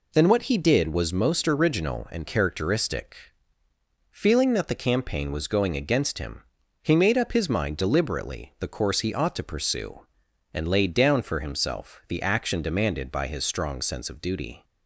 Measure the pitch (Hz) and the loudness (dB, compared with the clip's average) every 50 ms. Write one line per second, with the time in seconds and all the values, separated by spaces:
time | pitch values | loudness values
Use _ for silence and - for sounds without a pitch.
0 | _ _ _ 156 160 175 226 233 - - 247 190 151 170 147 98 80 80 78 87 | _ _ _ 4 6 6 6 4 4 0 -2 2 4 4 6 6 4 2 0 0
1 | 87 80 90 92 107 139 175 - - 165 151 139 165 170 135 98 80 69 62 58 | 0 0 0 0 0 2 0 0 0 0 2 2 2 2 2 0 -4 -4 -4 -6
2 | 57 - - 85 78 - - 113 98 90 - - 80 80 104 113 - - - 64 | -8 -10 -10 -10 -10 -4 0 0 0 0 0 -2 -2 0 0 0 0 -2 -4 -6
3 | - _ - - - - _ _ _ _ _ _ _ _ _ _ _ _ _ _ | -8 _ -20 -20 -20 -20 _ _ _ _ _ _ _ _ _ _ _ _ _ _
4 | _ _ _ - - 202 233 247 262 262 240 202 165 - 120 - - 127 120 131 | _ _ _ 0 4 4 6 6 4 4 2 0 0 -2 -4 -2 0 0 0 0
5 | 127 - - 73 71 71 71 76 - - - 104 101 92 78 69 71 73 113 135 | 0 -2 -4 -4 -4 -2 -2 -4 -2 0 2 2 2 2 0 -4 -2 0 0 0
6 | 143 - - - - 53 - - _ _ _ _ _ _ _ _ _ - 156 165 | 0 -2 -4 -4 -8 -10 -10 -16 _ _ _ _ _ _ _ _ _ 2 4 4
7 | 180 208 240 254 240 - - 233 202 151 117 87 73 71 76 - 92 98 127 165 | 4 4 4 2 0 0 0 0 0 2 0 -2 0 -2 -2 -2 0 2 2 2
8 | 170 123 87 67 50 67 67 55 - - _ _ 95 87 - - 110 101 98 - | 2 0 -4 -6 -6 -8 -10 -10 -12 -16 _ _ -8 -8 -2 -2 0 0 0 0
9 | - 110 - 110 147 175 - - 92 - - 73 - - - 60 52 50 - - | -2 -2 -2 -2 -2 -2 -2 -6 -8 -6 -6 -4 -2 -2 -2 -4 -6 -10 -12 -16
10 | _ _ _ _ _ _ _ _ _ _ - 85 80 85 92 101 101 90 82 117 | _ _ _ _ _ _ _ _ _ _ -6 -4 -2 0 2 2 2 2 2 4
11 | 127 143 147 123 - - - 76 71 73 69 - - - 62 50 - - - - | 4 4 4 2 0 -2 -4 -4 -4 -4 -4 -4 -4 -4 -4 -6 -10 -14 -20 -20
12 | _ _ - - - 95 104 113 - - - 85 76 78 80 95 110 107 82 71 | _ _ -6 -4 -2 -2 -2 -2 -2 -2 -4 -2 -2 -2 0 0 0 0 -2 -4
13 | 65 64 - 69 67 67 73 69 - - - - 82 73 69 62 65 - - 64 | -6 -6 -4 -6 -4 -4 -4 -4 -4 -4 -4 -4 -4 -4 -4 -4 -4 -4 -4 -4
14 | 60 - 64 - - 90 95 82 64 57 60 - _ _ _ _ _ | -8 -10 -10 -6 -4 -4 -4 -4 -6 -10 -12 -18 _ _ _ _ _